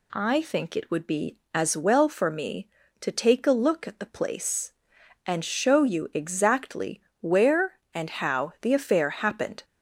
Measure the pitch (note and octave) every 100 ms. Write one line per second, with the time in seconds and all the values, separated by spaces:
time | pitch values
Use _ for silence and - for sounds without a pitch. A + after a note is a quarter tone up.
0 | _ G#3 G#3 D4 D#4+ E3+ E3 - - E3
1 | E3 D3+ D#3 - _ D#3+ D#3+ D#3 F3 B3+
2 | D4+ - F3 D#3 B2+ - - _ _ _
3 | - - A#3 B3+ D4 B3 C4+ - - -
4 | - - - - - - - _ _ _
5 | _ _ - F3 D#3+ - B3+ D4 C4+ E3+
6 | - - D#3 F3+ G3+ A3+ - G3 F#3+ -
7 | _ _ E3 F#3 B3 D#4+ F#4+ _ _ E3+
8 | D#3+ - D#3+ C3 D3 _ A3+ C#4 - F#3
9 | D3 - G#3+ G#3 - - _ _